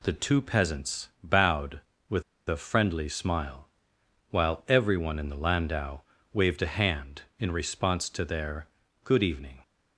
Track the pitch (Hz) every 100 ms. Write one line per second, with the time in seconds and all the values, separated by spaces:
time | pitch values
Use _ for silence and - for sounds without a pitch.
0 | - 80 - 139 - 113 85 71 67 -
1 | - _ 85 98 92 76 71 76 _ _
2 | _ 95 - _ - 80 - 117 104 82
3 | 76 - 92 85 69 - - _ _ _
4 | _ _ _ 95 82 82 - 131 104 92
5 | 80 76 73 71 80 87 80 78 71 71
6 | _ _ _ 104 92 82 85 - 101 76
7 | 69 69 - _ 101 85 87 - 95 90
8 | - - 82 82 76 76 - _ _ _
9 | - 127 98 71 67 65 _ _ _